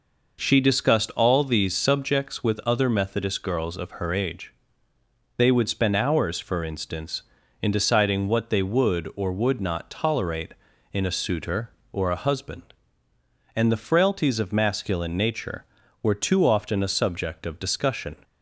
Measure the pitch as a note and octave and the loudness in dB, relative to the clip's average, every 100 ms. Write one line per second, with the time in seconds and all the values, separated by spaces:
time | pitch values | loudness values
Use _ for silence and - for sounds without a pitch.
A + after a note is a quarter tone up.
0 | _ _ _ - - C#3 C3+ - - A2+ | _ _ _ -10 2 4 4 2 2 2
1 | - - A#2 C3+ C#3 A#2 G2 - - C#3+ | 2 2 4 4 2 2 2 0 0 0
2 | C3+ C#3 C#3 - A#2 A2 - A#2+ C3 G#2+ | 0 -2 -2 -2 -2 0 -2 0 2 2
3 | F#2+ G2+ F#2+ - G2 F2 E2 F2+ F2 - | 0 -2 -4 -4 -4 -2 -2 -6 -10 -6
4 | E2+ F#2 F#2 D#2+ - _ _ _ _ _ | -2 -2 -2 -8 -16 _ _ _ _ _
5 | _ _ _ - B2 B2 A2 - A2 G2+ | _ _ _ 2 4 4 2 0 0 2
6 | B2 D#3 F#2 E2 - F2+ D#2+ D#2 - D#2+ | 2 0 0 -4 -4 -4 -4 -8 -8 -8
7 | D#2+ - _ _ _ _ G#2+ G#2 - A2+ | -8 -12 _ _ _ _ -2 0 2 4
8 | G2+ G2 G2 A2+ A2 G2+ F#2+ A#2+ A#2+ F2 | 4 2 0 -2 0 0 2 2 2 0
9 | D#2+ - F#2+ F#2 B2 B2 F#2 E2 - - | -4 -6 -4 0 -2 0 -2 -4 -8 -4
10 | D#3+ D3 F2+ D#2+ D#2+ - _ _ _ G2+ | -2 0 -2 -4 -8 -14 _ _ _ -2
11 | F#2+ - - E2+ E2 F#2 A#2 _ _ - | -2 -2 -4 -4 -2 -4 -6 _ _ -4
12 | F#2 F2 C#3 C#3 - - - - _ _ | -2 0 -2 -4 -6 -16 -16 -20 _ _
13 | _ _ _ _ _ - A2+ A2 - E3 | _ _ _ _ _ 0 2 2 2 4
14 | F#3+ G3 D3 A2+ F#2+ G#2 G#2+ - - F2+ | 4 2 0 0 0 2 0 0 -2 -2
15 | E2+ F2 A2+ A#2 - - _ _ _ _ | 0 0 -2 -2 -8 -10 _ _ _ _
16 | A2 G2+ - F#3+ D3+ G#2+ - G2 G2 - | -2 0 2 4 4 4 2 -2 0 0
17 | G#2 E2+ E2 - E2+ D#2 - - C#3 A#2+ | -2 -2 -6 -6 -8 -6 -6 -2 -2 -2
18 | D#2+ D2+ _ _ | -10 -12 _ _